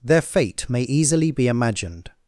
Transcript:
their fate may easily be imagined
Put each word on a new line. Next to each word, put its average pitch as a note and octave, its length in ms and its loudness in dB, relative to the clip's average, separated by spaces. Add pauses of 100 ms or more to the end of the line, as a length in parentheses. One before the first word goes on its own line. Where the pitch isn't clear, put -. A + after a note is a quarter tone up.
their D3+ 200 4
fate - 440 -2
may B2 160 -2
easily D3+ 520 2
be B2 160 2
imagined G#2 600 -2 (160)